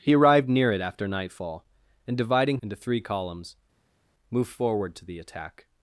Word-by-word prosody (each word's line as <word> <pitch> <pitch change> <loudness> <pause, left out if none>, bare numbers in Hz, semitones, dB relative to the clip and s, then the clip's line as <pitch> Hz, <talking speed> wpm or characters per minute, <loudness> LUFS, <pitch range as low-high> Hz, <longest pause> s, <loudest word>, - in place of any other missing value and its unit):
He 145 0 +5
arrived 145 -2 +7
near 125 -2 +4
it 95 -3 -1
after 90 +3 -5
nightfall, 90 -4 -7 0.4
and 125 - -3
dividing 130 +3 +2
into 105 -1 -8
three 120 +3 -2
columns, 90 -5 -7 0.8
moved 125 0 -1
forward 105 -7 -2
to - - -17
the 85 -2 -12
attack. 80 - -14
105 Hz, 165 wpm, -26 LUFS, 90-125 Hz, 0.8 s, arrived